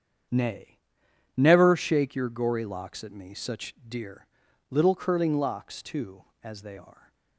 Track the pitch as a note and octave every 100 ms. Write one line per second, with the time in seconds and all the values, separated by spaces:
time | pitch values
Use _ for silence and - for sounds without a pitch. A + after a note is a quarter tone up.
0 | _ _ _ B2 A#2+ F#2+ - _ _ _
1 | _ _ _ - C#3+ F3 F3+ F3 - D3+
2 | C#3+ C#3 B2 A#2 A#2+ A#2 A2 F#2 F#2+ -
3 | G#2+ G2 F#2 - - A2+ - _ A#2+ A#2+
4 | G2+ F#2+ _ _ _ _ _ C3+ F3 F#3
5 | - F3 E3 D3 C#3 G#2 - - - D3+
6 | G2+ F#2+ _ _ A2+ G#2 G#2 G2 - -
7 | _ _ _